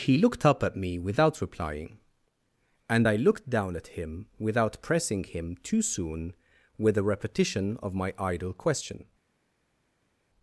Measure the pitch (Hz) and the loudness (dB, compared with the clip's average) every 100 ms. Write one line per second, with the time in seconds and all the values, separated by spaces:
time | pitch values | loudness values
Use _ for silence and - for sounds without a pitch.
0 | - 135 240 - 151 - 98 98 92 87 | 4 4 4 6 4 4 0 -2 -4 -4
1 | 90 101 156 147 90 - 80 76 80 107 | -2 4 2 2 -8 -6 -6 -6 -10 -16
2 | _ _ _ _ _ _ _ _ - 117 | _ _ _ _ _ _ _ _ 0 4
3 | 113 107 165 220 - 113 95 85 - - | 4 4 2 2 -2 -2 0 -6 -8 -10
4 | 82 80 107 _ 107 117 110 - - 165 | -8 -8 -12 _ 0 2 0 -2 -2 0
5 | - 98 85 85 82 90 - 220 214 - | 0 -4 -4 -6 -6 -10 -2 0 0 -2
6 | 82 80 85 - _ _ _ - 110 104 | -4 -4 -8 -10 _ _ _ 2 2 4
7 | 101 98 - - 180 104 98 117 101 95 | 0 -2 -4 0 0 0 -2 -4 -6 -4
8 | 95 - 95 87 90 - 170 143 - - | -4 -4 -4 -2 -6 -4 -2 -2 -6 -14
9 | - _ _ _ _ _ _ _ _ _ | -16 _ _ _ _ _ _ _ _ _
10 | _ _ _ _ | _ _ _ _